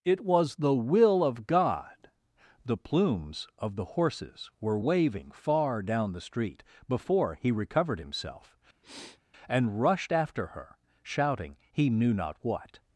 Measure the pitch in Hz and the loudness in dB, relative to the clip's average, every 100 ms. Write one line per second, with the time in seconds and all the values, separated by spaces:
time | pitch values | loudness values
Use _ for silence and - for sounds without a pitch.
0 | 180 190 202 175 160 - 147 135 113 196 | 2 0 4 4 2 2 2 2 4 6
1 | 226 190 151 117 107 170 165 78 - - | 6 6 2 -2 2 2 4 0 -8 -20
2 | - _ _ _ _ _ 123 113 - 156 | -20 _ _ _ _ _ -6 -6 0 0
3 | 196 98 76 76 - _ 110 101 - - | 2 0 -6 -12 -14 _ -8 -6 -6 -2
4 | 170 - 73 - - _ 110 107 120 180 | -2 -2 -14 -14 -20 _ -2 0 0 2
5 | 156 113 69 - - 156 147 113 95 113 | 0 -2 -12 -10 -2 0 0 -2 -2 -2
6 | 107 87 - 123 107 - - - - 127 | -2 -6 -8 -6 -6 -6 -20 -20 -6 -6
7 | - 190 107 - 123 107 101 156 170 92 | 0 0 0 -2 -2 -2 0 0 0 -4
8 | 71 - 71 - - _ _ _ - - | -6 -10 -10 -14 -20 _ _ _ -20 -18
9 | - - _ - - 123 120 104 139 190 | -18 -20 _ -20 -4 0 0 2 0 0
10 | - 165 156 - 90 - - _ _ _ | -2 -2 -2 -4 -8 -10 -16 _ _ _
11 | - - 143 135 80 71 _ - 143 110 | -8 -2 -2 -2 -8 -14 _ 0 2 4
12 | 120 104 78 - 120 104 - - _ | 4 2 -2 -4 -4 -4 -8 -20 _